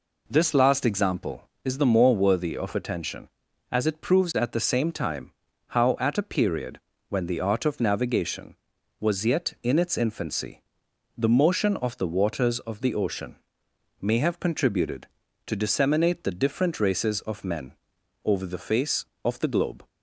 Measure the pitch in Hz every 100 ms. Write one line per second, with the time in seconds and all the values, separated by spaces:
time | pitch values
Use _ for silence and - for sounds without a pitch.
0 | _ _ _ 131 170 139 131 139 120 101
1 | 95 90 76 65 _ _ 131 131 139 113
2 | 127 107 98 92 85 65 95 104 - 87
3 | - 57 53 _ _ _ _ 123 139 151
4 | - 185 175 117 120 151 - 127 160 -
5 | 107 71 62 _ _ _ _ 120 123 -
6 | 135 208 208 - 107 80 64 73 _ _
7 | _ 98 87 82 95 110 151 - 113 101
8 | 123 110 85 - 92 - _ _ _ _
9 | 107 95 110 151 - - 120 147 175 -
10 | 113 - 82 - 58 - _ _ _ _
11 | _ - 113 120 156 180 208 202 123 -
12 | 87 87 104 - 123 120 - 104 127 104
13 | 92 - 64 - _ _ _ _ _ _
14 | 101 117 156 170 175 160 127 95 76 67
15 | - _ _ _ - 104 104 - 139 151
16 | 170 175 101 90 139 - 180 - 101 92
17 | 110 107 - 104 95 82 65 - _ _
18 | _ _ - 98 92 90 - 110 151 -
19 | - _ 120 - 147 117 67 58 - _